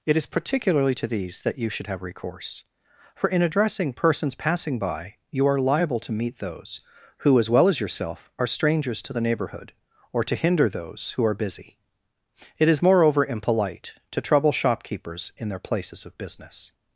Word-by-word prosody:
It 150 0 +2
is 155 - +3
particularly 160 - 0
to - - -4
these 95 -6 -1
that - - -2
you 115 -2 -2
should 110 - -6
have 95 -3 -6
recourse, 90 -1 -5 0.5
for - - -1
in 180 -2 +2
addressing 195 -3 +2
persons 150 0 +2
passing 155 -5 0
by, 90 +1 -6
you 135 0 0
are 140 -1 +3
liable 135 -1 +1
to 115 - -9
meet 120 +3 -4
those, 90 -5 -8 0.4
who, 135 -3 +5
as 115 -1 +3
well 125 - +7
as 190 -7 +3
yourself, 105 -5 -2
are 125 - +1
strangers 145 -2 +1
to 135 - -5
the 120 - -2
neighborhood, 115 -1 -4 0.4
or - - 0
to - - 0
hinder 165 -5 +3
those 85 -5 -2
who 120 - 0
are 105 -1 +1
busy; 100 -2 -2 0.8
it 155 - +4
is 160 -3 +5
moreover, 165 -6 +6
impolite, 110 -6 -3 0.2
to - - -3
trouble 150 +1 +4
shopkeepers 95 -9 -1
in 110 - -6
their 95 -2 -7
places - - -2
of - - -18
business. - - -3
130 Hz, 180 wpm, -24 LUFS, 110-155 Hz, 0.8 s, well